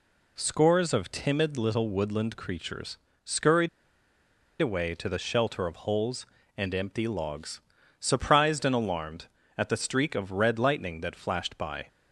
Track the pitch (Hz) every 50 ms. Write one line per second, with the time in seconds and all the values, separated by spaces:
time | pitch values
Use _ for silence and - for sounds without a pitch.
0 | _ _ _ _ _ _ _ - - - - - 156 160 170 180 180 160 - 110
1 | 92 - - - - 143 139 147 156 156 143 123 110 113 104 113 113 110 95 95
2 | 101 104 104 107 110 113 110 - - - 92 82 - - - - - - - _
3 | _ _ _ _ _ - - - - 151 160 170 170 165 _ _ _ _ _ _
4 | _ _ _ _ _ _ _ _ _ _ _ - 165 120 98 87 85 82 82 -
5 | - 98 90 90 - - - 120 117 110 - - 92 85 85 - - 107 104 107
6 | 110 120 131 - - _ _ _ _ _ _ - 101 92 92 92 98 98 _ -
7 | 113 113 110 87 78 76 76 76 78 - - - _ _ _ _ _ _ _ _
8 | - - 143 123 - - 151 147 151 156 156 139 - 135 131 120 113 98 87 82
9 | 78 78 80 85 - - _ _ _ _ _ - 107 - 113 - - - - 131
10 | 143 160 - - 98 92 95 95 107 117 117 113 120 139 147 90 90 90 80 80
11 | 87 87 - - - 101 92 87 - - - - 87 78 73 71 - - _ _
12 | _ _